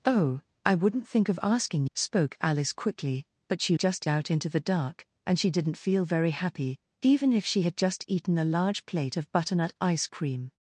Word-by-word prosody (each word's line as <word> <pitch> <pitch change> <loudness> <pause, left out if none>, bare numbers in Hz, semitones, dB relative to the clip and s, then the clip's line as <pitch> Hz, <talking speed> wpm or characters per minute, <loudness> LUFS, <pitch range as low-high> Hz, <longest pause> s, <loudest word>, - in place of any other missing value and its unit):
"Oh! 165 - +3 0.2
I - - +6
wouldn't 210 +7 +1
think 220 -5 +2
of 190 -3 +1
asking," 200 - +1
spoke 160 -10 0
Alice 145 -3 +1
quickly, 140 - -4 0.2
but 190 -3 -2
she 175 - +4
just 185 0 0
out 150 0 0
into 160 0 +1
the 160 0 0
dark, 165 -2 -2 0.2
and 180 -1 +2
she 195 - +3
didn't 160 -2 -1
feel 190 -1 +1
very 165 0 +2
happy, 145 -5 -4 0.2
even 270 -1 +5
if 210 -4 +2
she 195 0 +2
had 175 -1 -1
just 185 +1 0
eaten 180 -2 0
a 160 - +1
large 180 +5 0
plate 155 -4 -3
of 155 -2 -5
butternut 170 -1 0
ice 175 -4 +2
cream. 130 -5 -6
175 Hz, 195 wpm, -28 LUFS, 155-195 Hz, 0.2 s, I